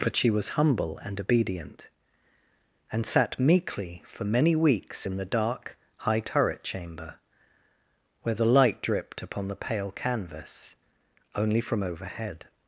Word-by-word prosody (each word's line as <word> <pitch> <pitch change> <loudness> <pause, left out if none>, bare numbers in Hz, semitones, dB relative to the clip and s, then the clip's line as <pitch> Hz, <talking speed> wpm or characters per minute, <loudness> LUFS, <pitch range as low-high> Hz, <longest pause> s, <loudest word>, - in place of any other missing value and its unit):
But - - 0
she 120 - +5
was 105 -1 -1
humble 130 - +2
and 100 0 -5
obedient, 95 -7 0 1.0
and 115 0 -1
sat - - +3
meekly 130 - +2
for 115 - -7
many 125 +11 +4
weeks 150 -12 +2
in 95 -1 -3
the 95 - -3
dark, 115 +5 -2 0.2
high 110 0 +1
turret - - +1
chamber 85 -3 -8 1.1
where 115 -1 0
the 115 +2 +1
light 125 -2 +6
dripped - - -2
upon 100 -1 -5
the 100 - -4
pale 100 -2 -3
canvas 95 -10 -5 0.6
only 110 +2 +2
from 110 -3 -1
overhead. 95 +1 -7
110 Hz, 135 wpm, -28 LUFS, 95-120 Hz, 1.1 s, light